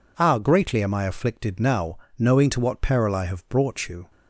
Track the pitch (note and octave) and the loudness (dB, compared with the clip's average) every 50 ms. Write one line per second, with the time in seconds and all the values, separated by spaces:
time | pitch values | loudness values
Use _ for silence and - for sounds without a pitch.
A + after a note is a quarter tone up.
0 | _ _ _ - E3+ E3+ C#3 A2 G#2 C3+ D#3 G3 G3 - - A2 G2+ G2 G2+ G2+ | _ _ _ 0 2 2 2 2 2 4 4 4 2 0 0 0 0 0 0 -2
1 | G2 F#2+ F#2 - - A#2+ - _ - G#2+ F#2+ F#2 A2 C3+ C3 G2+ E2+ E2 E2 - | -2 -4 -4 -2 -4 -4 -4 _ -6 -6 -4 0 0 0 0 0 -2 -6 -8 -14
2 | - _ - - A2+ B2 B2+ C3+ C#3+ C#3+ - B2 A#2+ B2 A2+ _ - - C3+ B2 | -20 _ -4 0 2 4 4 4 4 2 2 0 -2 -2 -2 _ 0 0 2 2
3 | A2 G#2 G2 F#2+ F#2 F2 F#2+ F2 _ _ - B2+ C#3 C3 - - - - F2 F2 | 2 0 0 -2 -4 -4 -6 -8 _ _ -2 0 0 0 -4 -8 -10 -10 -10 -14
4 | E2 _ _ _ _ | -16 _ _ _ _